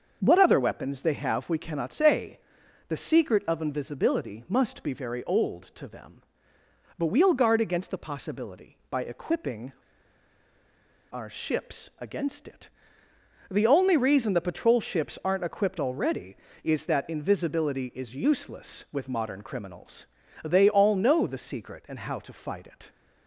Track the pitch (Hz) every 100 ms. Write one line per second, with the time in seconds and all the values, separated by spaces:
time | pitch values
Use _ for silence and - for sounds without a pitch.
0 | _ _ 196 359 339 160 120 - 135 139
1 | 170 127 135 117 - 160 - 147 123 -
2 | 302 147 90 - _ _ _ _ _ -
3 | - 330 - 214 - 160 156 143 135 139
4 | 214 247 113 107 127 226 247 - 151 127
5 | 123 123 - 196 160 90 - - 123 104
6 | 73 123 _ _ _ _ _ _ _ -
7 | 165 214 381 254 233 226 196 175 180 -
8 | - 143 - 131 113 95 - _ _ 131
9 | 127 - - 233 147 110 127 - _ _
10 | _ _ _ _ _ _ _ _ _ _
11 | _ 127 107 - - 233 - - - _
12 | 117 127 143 - - - - _ _ _
13 | _ _ _ _ - 190 214 311 381 330
14 | 254 285 220 180 180 - 233 240 - 165
15 | 143 - 190 190 175 - 190 - 135 127
16 | 269 220 90 - - - 156 156 - 143
17 | - 156 147 190 165 165 151 135 127 127
18 | 123 131 240 285 - 107 - - - 139
19 | 131 120 110 98 - 127 98 90 - -
20 | - _ _ - 151 180 196 202 208 196
21 | 220 330 170 127 - 123 - 80 - 131
22 | 110 123 - - - 95 92 - - _
23 | _ _